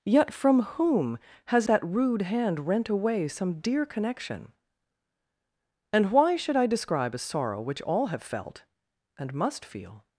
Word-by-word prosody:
Yet 285 +8 +5
from 270 -2 +5
whom 210 - 0 0.3
has 240 -1 +3
that 220 -2 +4
rude 230 +6 0
hand 195 -7 -2
rent 220 +5 +1
away 210 -4 0
some 180 +2 -4
dear 270 - 0
connection? 230 -1 -6 1.4
And 210 -2 +4
why 310 +7 +6
should 305 -3 -2
I 250 -2 +4
describe 160 - -1
a - - -5
sorrow 125 -6 -4
which 140 +5 -6
all - - 0
have - - -7
felt, - - -10 0.5
and 135 -1 -9
must 245 - -3
feel? 105 +1 -15
215 Hz, 155 wpm, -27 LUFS, 150-250 Hz, 1.4 s, why